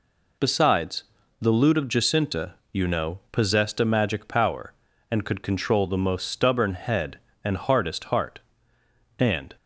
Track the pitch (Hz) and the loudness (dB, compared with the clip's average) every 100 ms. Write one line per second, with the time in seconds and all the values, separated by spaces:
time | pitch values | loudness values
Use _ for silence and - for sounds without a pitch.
0 | _ _ _ _ 131 - 151 95 82 - | _ _ _ _ -2 4 4 4 0 -10
1 | - _ _ _ 113 113 143 160 135 120 | -14 _ _ _ 2 4 4 4 0 0
2 | - 156 151 - 85 - _ 95 90 85 | 0 0 0 -4 -6 -12 _ -2 0 0
3 | 80 92 _ - 101 107 104 - 113 110 | -2 -6 _ -2 2 2 0 -2 0 2
4 | 104 107 - 120 104 67 - _ _ _ | 0 -4 -4 0 0 -2 -12 _ _ _
5 | _ 113 - 104 - 95 - 107 95 95 | _ -4 -2 -6 -2 -4 0 0 2 0
6 | 95 92 - - 127 123 104 92 - 107 | 0 -2 -6 0 0 2 0 -2 -4 -2
7 | 76 - _ _ 104 95 - 131 82 - | -4 -10 _ _ -4 -4 0 0 0 -6
8 | - 117 73 - _ _ _ _ _ _ | -2 -2 -2 -12 _ _ _ _ _ _
9 | _ - 123 80 67 - | _ -2 0 0 -6 -20